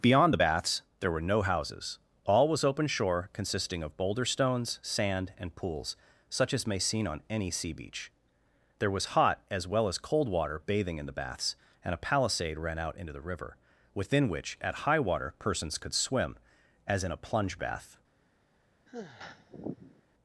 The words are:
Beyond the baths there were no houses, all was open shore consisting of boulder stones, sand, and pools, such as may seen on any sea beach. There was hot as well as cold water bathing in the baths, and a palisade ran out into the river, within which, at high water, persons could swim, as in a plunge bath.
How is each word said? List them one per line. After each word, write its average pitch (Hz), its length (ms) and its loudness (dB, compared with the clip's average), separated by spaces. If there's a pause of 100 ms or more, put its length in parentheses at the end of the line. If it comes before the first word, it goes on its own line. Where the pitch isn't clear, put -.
Beyond 139 320 8
the 85 60 4
baths 82 480 2 (160)
there 95 100 2
were 80 120 0
no 101 200 4
houses, 82 560 -2 (260)
all 120 240 6
was 160 160 0
open 147 220 2
shore 92 480 0
consisting 92 480 -4
of 76 160 -8
boulder 104 280 0
stones, 123 560 0
sand, 95 560 -2
and 87 180 -8
pools, 78 400 -6 (320)
such - 240 0
as 127 140 -2
may 101 120 0
seen 107 300 0
on 76 220 -6
any 104 200 -2
sea 82 220 -4
beach. - 400 -12 (680)
There 104 120 2
was 98 260 -2
hot 123 340 4
as 92 160 -2
well 104 220 2
as 85 100 -2
cold 151 300 0
water 78 380 -2
bathing 95 320 0
in 73 80 -8
the 69 80 -10
baths, 65 420 -6 (260)
and 90 120 -2
a 85 40 -4
palisade 101 600 0
ran 80 200 -4
out 82 200 -6
into 80 160 -10
the 69 80 -12
river, 87 340 -8 (380)
within 135 340 2
which, 76 320 -4
at - 240 -4
high 156 160 4
water, 80 380 0
persons 87 400 -2
could - 160 -8
swim, 90 420 0 (500)
as 101 160 0
in 90 100 -2
a 78 100 -6
plunge 101 360 -2
bath. - 400 -8 (2250)